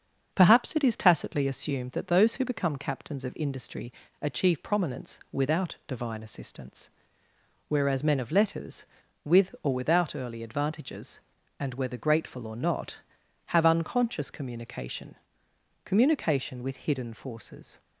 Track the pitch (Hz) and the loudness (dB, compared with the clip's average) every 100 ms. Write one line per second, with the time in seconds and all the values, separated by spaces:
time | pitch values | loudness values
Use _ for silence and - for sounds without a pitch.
0 | _ _ _ - 175 240 - 302 262 - | _ _ _ 6 8 8 4 2 2 6
1 | 190 165 - 147 135 131 - 135 123 160 | 6 6 0 -2 0 -2 -2 -2 -2 -6
2 | - 175 226 - 254 233 170 143 - 135 | 2 4 4 2 -4 -2 -2 -2 -4 -6
3 | - 139 127 - 143 123 - 127 120 - | -6 -6 -6 -2 -2 -2 -8 -8 -10 -12
4 | - _ 147 - 185 165 - 208 160 120 | -20 _ -4 2 2 2 0 0 0 -4
5 | - - - 143 135 165 180 - - 117 | -8 -12 -6 -2 2 2 -2 -8 -8 -4
6 | 120 110 110 - 120 - 123 - - _ | -4 -6 -8 -10 -10 -12 -14 -14 -18 _
7 | _ _ _ _ _ _ _ 147 139 135 | _ _ _ _ _ _ _ 0 2 2
8 | 151 139 117 170 214 - 135 - - _ | 0 0 2 2 2 -2 -8 -10 -12 _
9 | _ _ 143 180 185 - 147 127 127 175 | _ _ 4 4 4 -2 -2 0 2 2
10 | 165 143 123 117 113 143 147 156 139 101 | 2 -4 -6 -8 -6 -2 -2 -4 -10 -10
11 | 123 - _ _ _ _ 139 123 127 123 | -12 -14 _ _ _ _ -6 -4 -4 -2
12 | 151 156 - 127 113 110 160 131 - - | 0 0 0 -10 -8 -4 -2 -2 -6 -14
13 | _ _ _ _ - 170 160 165 165 247 | _ _ _ _ 0 4 6 4 2 0
14 | 233 - 143 - 131 117 117 - 120 - | 0 -2 -6 -6 -8 -6 -8 -8 -8 -8
15 | 139 - _ _ _ _ _ _ - 196 | -12 -18 _ _ _ _ _ _ 0 4
16 | 277 320 - 139 - 127 127 131 - 131 | 4 2 2 0 -2 -6 -6 -6 -2 -2
17 | 120 110 135 113 - - - - _ _ | -4 -8 -10 -10 -10 -12 -16 -20 _ _